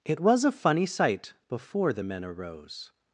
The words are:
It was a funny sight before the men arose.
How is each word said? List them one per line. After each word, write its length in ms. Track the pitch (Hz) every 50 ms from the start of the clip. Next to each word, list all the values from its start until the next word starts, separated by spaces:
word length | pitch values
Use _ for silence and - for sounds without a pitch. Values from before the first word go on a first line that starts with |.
| _
It 160 | - 156 -
was 240 | 170 214 247 247 262
a 80 | 285
funny 360 | 262 - - 165 151 165 190
sight 460 | 185 - - 185 131 101 92 - - - _ _
before 460 | _ 123 117 - - - 202 190 156 113
the 80 | 104
men 240 | 98 95 95 92 90
arose. 680 | 90 87 87 90 87 82 78 73 73 - - - - _ _ _ _